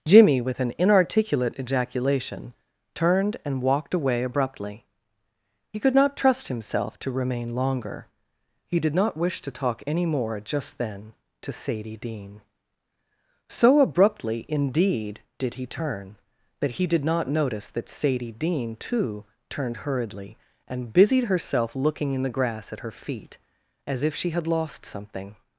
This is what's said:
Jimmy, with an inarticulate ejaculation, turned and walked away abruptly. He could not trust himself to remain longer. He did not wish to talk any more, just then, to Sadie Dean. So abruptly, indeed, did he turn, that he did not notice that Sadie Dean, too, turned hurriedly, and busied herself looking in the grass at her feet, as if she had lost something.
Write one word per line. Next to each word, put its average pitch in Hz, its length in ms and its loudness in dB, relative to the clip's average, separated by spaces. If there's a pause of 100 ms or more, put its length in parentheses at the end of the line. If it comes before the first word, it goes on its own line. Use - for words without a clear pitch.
Jimmy, 165 340 10
with 123 180 -2
an 123 200 0
inarticulate 180 800 2
ejaculation, 127 920 -2 (420)
turned 190 500 2
and 135 160 -2
walked 135 320 0
away 131 300 0
abruptly. 123 600 -2 (880)
He 214 80 -8
could 247 140 2
not 277 240 4
trust - 300 2
himself 110 520 -2
to 135 120 -4
remain 123 420 -2
longer. 123 540 -2 (600)
He 175 120 0
did 147 160 0
not 196 220 0
wish 170 240 -2
to 135 100 -6
talk 123 340 -2
any 170 220 0
more, 113 320 0
just 139 400 -6
then, 107 340 -6 (300)
to - 80 -6
Sadie 110 460 -6
Dean. 104 440 -10 (1040)
So 269 320 4
abruptly, 170 680 2
indeed, 143 760 0 (160)
did 123 180 -4
he 127 120 -6
turn, 107 480 -6 (460)
that 143 160 -2
he 180 100 0
did 156 180 0
not 165 240 0
notice 135 400 -2
that - 220 -6
Sadie 123 420 -2
Dean, 120 460 -4
too, 120 480 -4 (240)
turned 120 280 -4
hurriedly, 113 600 -6 (280)
and 123 280 -8
busied 226 320 4
herself 143 500 -2
looking 139 380 0
in 131 80 -2
the 131 80 -2
grass 117 420 -2
at 107 100 -10
her 113 100 -8
feet, - 460 -10 (480)
as 131 160 -4
if 151 140 -2
she 175 140 -4
had 160 180 -4
lost 160 380 -4
something. 101 500 -10 (220)